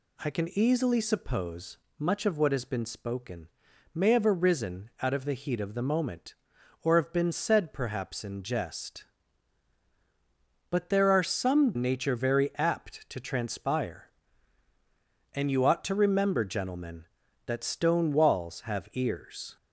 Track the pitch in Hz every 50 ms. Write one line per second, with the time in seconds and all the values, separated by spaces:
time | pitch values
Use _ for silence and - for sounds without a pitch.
0 | _ _ _ - - 151 - - 165 170 - 196 220 240 254 233 254 247 240 240
1 | 214 - 226 - - - 131 104 90 85 82 87 90 - - _ _ _ _ _
2 | 143 160 202 - - 214 165 147 151 143 139 131 123 _ 127 120 113 - - -
3 | _ 117 120 127 123 - 90 85 80 - _ _ _ _ _ _ _ _ _ 160
4 | 185 214 240 240 202 220 196 170 175 185 175 135 117 92 90 92 101 - _ -
5 | - 131 131 139 127 147 135 123 - 143 127 104 104 98 104 120 123 139 151 165
6 | 160 117 85 82 _ - - _ _ _ _ _ - _ _ _ _ 160 165 170
7 | 156 - - 175 170 175 156 - - - 220 214 175 151 - - 127 107 104 101
8 | 95 _ - - - 101 98 98 95 104 123 113 92 80 - - - - _ -
9 | - _ _ _ _ _ _ _ _ _ _ _ _ _ _ _ _ _ _ _
10 | _ _ _ _ _ _ _ _ _ _ _ _ _ _ - 180 - _ 196 196
11 | 196 196 190 190 175 - - - - 254 285 302 294 247 170 120 123 127 131 127
12 | - 143 127 117 127 131 135 139 139 - - - 151 170 147 - _ - - -
13 | - _ - 131 - - - 123 120 120 - - _ 139 151 160 120 85 - -
14 | - _ _ _ _ _ _ _ _ _ _ _ _ _ _ _ _ _ _ _
15 | _ _ _ _ _ _ - 139 143 143 135 131 127 139 165 - - - 196 202
16 | 208 202 196 196 202 202 180 127 107 95 - 107 95 92 90 90 87 85 82 82
17 | 80 _ _ _ _ _ _ _ _ - 117 117 - - - _ 170 165 170 170
18 | 170 156 143 151 156 147 107 92 87 85 - - - 113 107 98 85 - - 123
19 | 127 120 107 - - - - - - - - _ _ _